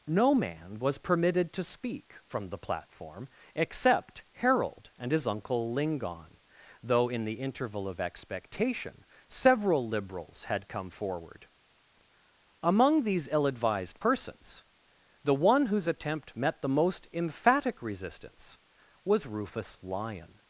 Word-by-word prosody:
No 220 Hz, -, +5 dB
man 95 Hz, -, -2 dB
was 135 Hz, +2 st, 0 dB
permitted 175 Hz, -1 st, +2 dB
to 185 Hz, -, -3 dB
speak 250 Hz, -, -9 dB
from -, -, -6 dB
the -, -, -8 dB
platform -, -, -8 dB, 0.3 s
except -, -, +2 dB
Harold 255 Hz, +1 st, +1 dB
and 120 Hz, 0 st, -6 dB
his 160 Hz, 0 st, +2 dB
uncle 115 Hz, +3 st, -2 dB
Lingon, 125 Hz, -, -3 dB, 0.4 s
though, 120 Hz, +1 st, +3 dB
in 120 Hz, -2 st, -3 dB
the 110 Hz, +2 st, -5 dB
interval 125 Hz, -7 st, -5 dB
of 95 Hz, -3 st, -8 dB
expectation, 235 Hz, +4 st, -4 dB, 0.2 s
several 205 Hz, -, +4 dB
Liberals 100 Hz, -4 st, -6 dB
had -, -, -3 dB
come 95 Hz, -, -7 dB
forward. 85 Hz, -2 st, -8 dB, 1.2 s
Among 255 Hz, -, +6 dB
these 185 Hz, -, -1 dB
ill 150 Hz, -1 st, +3 dB
advised 115 Hz, -8 st, -1 dB
persons -, -, -2 dB, 0.6 s
the 140 Hz, -1 st, +4 dB
one 240 Hz, -, +6 dB
whose 205 Hz, -5 st, 0 dB
attempt 155 Hz, -5 st, -4 dB
met 145 Hz, +7 st, -1 dB
the 140 Hz, -, -1 dB
most 160 Hz, +7 st, +2 dB
emphatic 235 Hz, -, +2 dB
resistance 100 Hz, -5 st, -9 dB, 0.4 s
was 205 Hz, +2 st, +3 dB
Rufus 105 Hz, -4 st, -7 dB
Lyon. 95 Hz, -1 st, -7 dB
140 Hz, 125 wpm, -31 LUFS, -, 1.2 s, Among